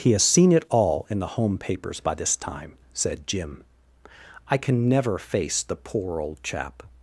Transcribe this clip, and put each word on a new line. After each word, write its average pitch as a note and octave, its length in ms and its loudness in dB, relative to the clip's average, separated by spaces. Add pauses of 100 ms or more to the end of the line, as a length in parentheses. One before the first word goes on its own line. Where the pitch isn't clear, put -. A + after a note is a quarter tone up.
"He B2 120 6
has G2 100 2
seen F3+ 280 6
it E3 180 4
all F#2 420 2
in G#2 80 -2
the F#2 180 -6
home G2+ 220 0
papers - 400 -6
by D#2 160 -2
this D#2 240 -2
time," D2 420 -12 (140)
said C#2+ 340 -6
Jim. D#2+ 380 -6 (840)
"I C#3+ 100 2
can B2 320 2
never B2 300 2
face - 420 -4
the - 140 -8
poor F2+ 460 -6
old D2+ 200 -8
chap." - 440 -10 (180)